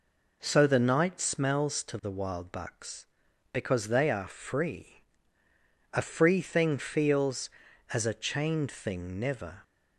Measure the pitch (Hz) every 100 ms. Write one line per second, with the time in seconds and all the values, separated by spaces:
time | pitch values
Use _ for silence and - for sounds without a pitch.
0 | _ _ _ _ - 151 147 131 123 135
1 | 180 180 - - 135 143 147 - - 110
2 | 104 95 95 87 90 92 82 _ - -
3 | - _ _ _ _ 131 - 127 107 120
4 | 151 107 92 - - 131 170 87 - -
5 | _ _ _ _ _ _ _ _ _ -
6 | - - 165 190 - 170 160 139 - 156
7 | 147 143 139 131 - - - - _ 120
8 | 110 107 - 143 156 160 139 - - 90
9 | 90 92 127 127 85 95 _ _ _